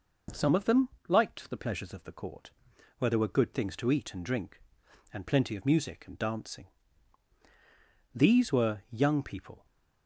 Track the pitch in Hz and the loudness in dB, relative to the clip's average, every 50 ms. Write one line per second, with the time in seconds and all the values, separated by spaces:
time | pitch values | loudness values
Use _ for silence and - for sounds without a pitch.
0 | _ _ _ _ _ - - - - 147 151 196 - - 226 262 262 - - - | _ _ _ _ _ -14 -6 -2 2 2 2 2 2 4 4 4 2 0 -6 -20
1 | _ - 170 214 226 - _ - - - 127 - - 123 104 - 98 87 - 90 | _ 2 2 2 2 2 _ -18 -12 -12 -12 -6 -4 -6 -4 -4 -8 -10 -12 -14
2 | _ - - - - 92 - - _ - _ _ _ _ _ _ - _ _ _ | _ -14 -12 -10 -10 -10 -10 -14 _ -20 _ _ _ _ _ _ -20 _ _ _
3 | 127 117 113 110 110 101 - 139 120 - - - 107 95 - - - 117 143 143 | -2 0 2 2 0 2 2 2 2 2 0 -4 -4 -4 -6 -4 0 0 0 0
4 | - - - 92 87 113 127 117 87 80 - - - _ _ _ _ _ - - | -2 -6 -10 -8 -6 -4 -4 -4 -4 -8 -16 -20 -20 _ _ _ _ _ -20 -20
5 | _ _ - 104 92 - - 139 123 - 110 95 - 135 156 160 - - 85 - | _ _ -12 -12 -4 0 2 2 2 0 -4 -4 0 2 2 2 2 -4 -12 -14
6 | - - - - 110 110 113 110 - - - - 107 95 _ _ _ _ _ _ | -16 -18 -6 -4 -4 -4 -4 -6 -10 -12 -16 -16 -16 _ _ _ _ _ _ _
7 | _ _ _ _ _ _ _ _ _ _ _ _ _ _ _ _ _ _ _ _ | _ _ _ _ _ _ _ _ _ _ _ _ _ _ _ _ _ _ _ _
8 | _ _ _ 113 135 196 240 247 240 - 143 123 117 110 107 101 - _ 117 110 | _ _ _ 4 4 6 6 4 4 2 2 2 2 2 0 -4 -12 _ -2 0
9 | 135 147 151 143 139 - - 92 _ - 104 - _ _ _ _ _ _ _ _ | 0 2 2 0 -2 -4 -10 -12 _ -14 -20 -20 _ _ _ _ _ _ _ _
10 | _ | _